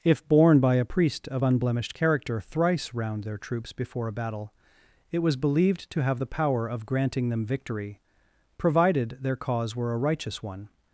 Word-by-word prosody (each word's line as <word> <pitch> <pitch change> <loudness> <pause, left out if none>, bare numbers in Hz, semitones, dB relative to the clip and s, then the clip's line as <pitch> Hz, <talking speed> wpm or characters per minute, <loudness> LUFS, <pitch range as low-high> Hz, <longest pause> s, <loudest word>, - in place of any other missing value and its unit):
If 165 -2 +3
borne 155 -1 +8
by 130 -1 +4
a 125 -1 +3
priest 155 +5 0
of 135 -2 -3
unblemished 125 -3 +1
character 150 -8 +1
thrice 160 - -1
round 110 -3 -4
their 105 -1 -8
troops 115 +2 -7
before 120 -2 -6
a 110 - -5
battle, 105 -2 -7 0.6
it 170 - -1
was 165 -5 +1
believed 165 +7 +1
to 160 - -1
have 135 0 -1
the 135 - -3
power 135 -4 -1
of 115 -1 -7
granting 130 0 -1
them 115 -2 -2
victory, 105 -5 -6 0.6
provided 160 -8 +2
their 130 -1 -2
cause 115 -3 -3
were 120 -1 -3
a - - -2
righteous 145 -5 -2
one. 100 0 -11
125 Hz, 180 wpm, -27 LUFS, 115-150 Hz, 0.6 s, borne